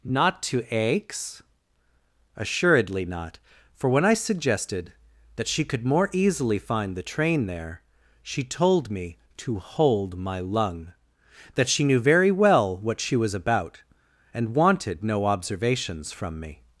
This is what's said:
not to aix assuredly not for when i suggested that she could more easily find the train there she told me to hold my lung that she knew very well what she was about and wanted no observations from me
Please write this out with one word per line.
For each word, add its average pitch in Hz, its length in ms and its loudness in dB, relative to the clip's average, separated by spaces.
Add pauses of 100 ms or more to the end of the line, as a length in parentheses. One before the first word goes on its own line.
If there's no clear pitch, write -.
not 135 400 0
to 123 300 -2
aix 117 680 -2 (920)
assuredly 107 680 2
not 85 320 -10 (380)
for 135 140 -2
when 135 140 4
i 208 120 4
suggested 123 760 -4 (420)
that 113 120 -6
she - 160 -2
could 120 220 -4
more 160 260 2
easily 160 480 2
find 104 360 -4
the 90 80 -6
train 156 420 0
there 85 360 -8 (420)
she - 200 -6
told 165 460 2
me 90 300 -8 (180)
to 113 220 -4
hold 101 580 2
my 92 220 -6
lung 92 540 -4 (640)
that 127 140 2
she - 140 0
knew 135 160 4
very 170 320 6
well 170 460 4
what 110 220 -4
she - 160 -2
was 110 180 2
about 98 480 -2 (520)
and 113 220 -4
wanted 143 480 2
no 107 220 0
observations 101 840 -2
from 80 280 -10
me 78 240 -14 (180)